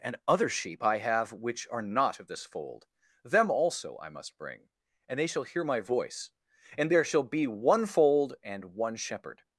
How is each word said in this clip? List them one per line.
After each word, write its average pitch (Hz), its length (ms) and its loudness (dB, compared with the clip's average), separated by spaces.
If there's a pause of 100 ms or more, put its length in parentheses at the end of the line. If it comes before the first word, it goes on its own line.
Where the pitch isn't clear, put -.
"And 120 160 -8 (100)
other 180 220 4
sheep - 340 -6
I 110 140 4
have 113 340 0
which 117 380 -6
are 117 120 -4
not 110 380 0
of 92 100 -20
this 87 180 -12
fold: 65 400 -12 (380)
them 214 260 4
also 127 520 -2
I 78 80 -14
must 71 280 -12
bring, 65 320 -14 (380)
and 131 120 -4
they 165 80 0
shall 147 160 -2
hear 175 200 -4
my 131 180 0
voice: - 500 -4 (460)
and 151 120 0
there 165 140 6
shall 147 200 2
be 151 220 -2
one 131 400 2
fold 147 560 4
and 98 320 -10
one 113 220 -2
shepherd." - 460 -10 (160)